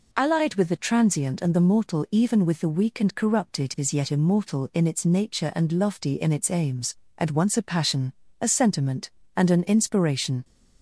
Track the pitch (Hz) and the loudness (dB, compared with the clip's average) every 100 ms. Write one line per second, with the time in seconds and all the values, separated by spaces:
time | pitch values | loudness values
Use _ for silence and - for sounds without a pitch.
0 | _ - 277 320 302 196 170 170 - 233 | _ -2 0 0 2 2 2 0 0 2
1 | 220 160 135 131 175 170 180 214 208 156 | 4 2 -4 -2 0 4 4 4 0 -4
2 | 147 214 240 220 170 165 170 156 226 - | 0 0 2 2 2 0 -2 0 -2 0
3 | 208 - 214 220 185 - 135 - 139 147 | -2 0 0 0 -2 -6 -6 -4 -4 -2
4 | 139 143 160 208 - 139 135 170 165 160 | -2 0 2 0 -2 -6 -4 0 0 0
5 | 170 180 214 - 160 - 160 170 208 - | 0 0 -2 -4 -6 -2 -2 0 -2 -2
6 | 147 135 160 147 - 175 151 127 120 - | -4 -2 0 0 -2 -2 -2 -4 -8 -10
7 | - - 165 147 196 - - 175 151 139 | -20 -6 -2 0 0 -2 -2 -2 -2 -2
8 | 131 - - - 233 - 240 - 135 131 | -4 -8 -20 -6 -4 2 0 2 -2 -4
9 | - - - - 180 175 175 214 - 202 | -10 -20 -10 0 2 2 2 0 2 0
10 | 165 131 - 127 - _ _ _ | 0 0 -4 -6 -6 _ _ _